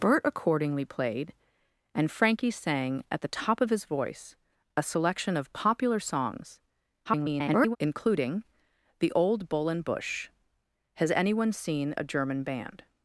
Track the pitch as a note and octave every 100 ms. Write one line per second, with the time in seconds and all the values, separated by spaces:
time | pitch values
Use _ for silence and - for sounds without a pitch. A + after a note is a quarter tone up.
0 | F#3+ D4 D4 - - D#3 D3+ C#3+ C3+ -
1 | B2 A2+ D#3 - _ _ _ _ _ -
2 | D#3 - A3 A3+ A#3+ - - C#3 C3 C3+
3 | - D3 D3 - - A3+ A#3 G#3+ - C#3+
4 | B2 - - _ _ _ _ - D3+ E3+
5 | E3 F#3+ - E3 C3+ - G#3 A#3 B3+ A3
6 | - D3 A#2+ - - - _ _ _ _
7 | - A3 D3 C#3+ C#3+ D#3+ A#3+ A#3 D3+ -
8 | A3+ F3+ B2 F#3 - _ _ _ _ _
9 | E3 - F3+ A3+ E3+ D#3 D#3 E3+ D#3 A2
10 | - - - _ _ _ _ _ _ -
11 | D#3+ - F#3+ G#3+ A3 G3+ - D3 C#3+ -
12 | D3 D3 C3+ C3+ C3+ B2+ - - - _